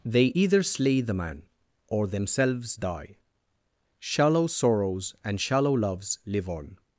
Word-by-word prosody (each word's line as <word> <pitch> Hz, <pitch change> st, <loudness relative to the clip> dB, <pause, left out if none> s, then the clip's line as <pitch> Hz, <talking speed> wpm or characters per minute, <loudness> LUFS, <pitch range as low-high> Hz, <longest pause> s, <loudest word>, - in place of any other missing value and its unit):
They 125 Hz, +2 st, +3 dB
either 195 Hz, +2 st, +4 dB
slay 135 Hz, -7 st, +2 dB
the 115 Hz, -5 st, -3 dB
man, 80 Hz, -5 st, -6 dB, 0.5 s
or 105 Hz, -1 st, -1 dB
themselves 115 Hz, +4 st, -1 dB
die. 90 Hz, -4 st, -8 dB, 0.8 s
Shallow 160 Hz, +3 st, +3 dB
sorrows 100 Hz, -, 0 dB
and 100 Hz, -2 st, -4 dB
shallow 135 Hz, +4 st, +2 dB
loves 100 Hz, -4 st, -1 dB
live 100 Hz, -2 st, -4 dB
on. 80 Hz, -5 st, -10 dB
110 Hz, 130 wpm, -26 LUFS, 95-135 Hz, 0.8 s, either